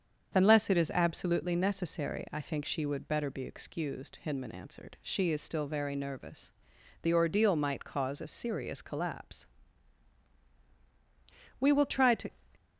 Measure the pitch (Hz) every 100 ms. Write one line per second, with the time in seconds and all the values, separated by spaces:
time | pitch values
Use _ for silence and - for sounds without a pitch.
0 | _ _ _ 190 196 220 - 175 160 -
1 | 170 - 180 170 175 175 190 196 170 -
2 | 139 135 - 156 - 151 143 - 147 139
3 | - 151 143 135 127 - - - 151 127
4 | 139 - 160 139 123 92 92 - - -
5 | - - 180 151 - 160 143 151 143 139
6 | 139 135 - 156 - _ _ - - -
7 | 165 170 165 202 214 160 143 139 - 147
8 | 131 143 139 - 240 180 98 - - 147
9 | 170 135 - - - - - _ _ _
10 | _ _ _ _ _ _ _ _ _ _
11 | _ _ - - - - 277 285 285 -
12 | 254 226 - - - - _